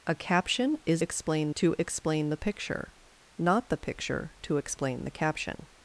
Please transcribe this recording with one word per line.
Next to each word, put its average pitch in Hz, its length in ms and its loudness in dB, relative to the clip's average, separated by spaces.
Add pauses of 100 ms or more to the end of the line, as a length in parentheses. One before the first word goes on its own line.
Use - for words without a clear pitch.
A 165 80 2
caption 247 680 2
is 165 180 4
explain 156 560 0
to 165 220 4
explain 156 520 0
the 151 80 0
picture, - 560 -4 (420)
not 180 320 4
the 156 80 2
picture - 560 -6 (100)
to - 140 0
explain 131 480 -2
the 131 60 -6
caption. - 560 -4 (180)